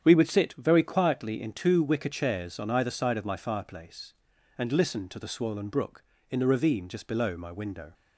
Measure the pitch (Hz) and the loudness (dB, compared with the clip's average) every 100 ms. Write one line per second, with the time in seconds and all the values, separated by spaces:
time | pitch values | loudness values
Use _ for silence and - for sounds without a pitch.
0 | 160 170 160 196 - - 123 165 160 185 | 8 8 6 2 0 -2 4 4 4 0
1 | 175 139 110 110 110 - 175 175 143 147 | 0 -2 -4 -6 -8 -2 2 4 4 0
2 | 143 - 135 95 87 - 107 123 120 - | -2 -4 -2 -2 -6 -8 -2 0 -2 -2
3 | 123 110 101 95 - 107 - 90 82 - | -2 -2 -4 -6 -4 -6 -6 -16 -16 -18
4 | - _ _ _ _ - 120 151 175 110 | -20 _ _ _ _ -6 0 2 2 -2
5 | 92 104 107 - 117 104 101 139 - - | -8 -10 -12 -6 -4 -4 -4 -4 -4 -10
6 | _ _ _ 127 127 131 156 113 90 107 | _ _ _ 0 2 4 2 0 -4 -12
7 | - 113 113 85 87 87 104 90 78 _ | -6 -2 -2 -4 -10 -8 -8 -8 -14 _
8 | _ | _